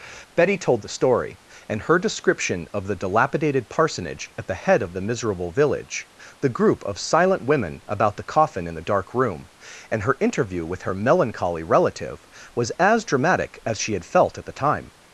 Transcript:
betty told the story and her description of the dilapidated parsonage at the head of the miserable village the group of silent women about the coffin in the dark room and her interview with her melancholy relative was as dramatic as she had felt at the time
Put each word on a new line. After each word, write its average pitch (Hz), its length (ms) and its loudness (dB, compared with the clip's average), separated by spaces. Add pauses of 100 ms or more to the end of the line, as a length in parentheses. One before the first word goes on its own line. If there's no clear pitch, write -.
(320)
betty 180 240 4
told 123 240 0
the 98 80 -14
story 107 500 0 (300)
and 110 140 -4
her 170 160 4
description 156 720 -2
of 101 140 -4
the 101 80 -2
dilapidated 131 720 0
parsonage 90 640 -2
at - 120 -12
the 92 100 -4
head 185 240 2
of 87 120 -6
the 92 80 -4
miserable 98 500 -4
village 101 580 -2 (300)
the 143 100 2
group 170 360 2
of 101 120 -4
silent 180 480 2
women 113 400 0
about 104 320 0
the 104 60 -12
coffin 147 420 2
in 85 80 -6
the 80 80 -10
dark 98 320 -2
room 107 380 -2 (400)
and 110 100 0
her 110 180 0
interview 98 460 0
with 87 160 -6
her 98 140 -4
melancholy 104 680 0
relative 87 640 0 (300)
was 120 140 0 (100)
as 214 240 4
dramatic 135 600 0
as 113 120 -2
she - 140 -6
had 90 140 -4
felt 135 320 2
at 95 80 -14
the 92 80 -12
time 95 400 -2 (200)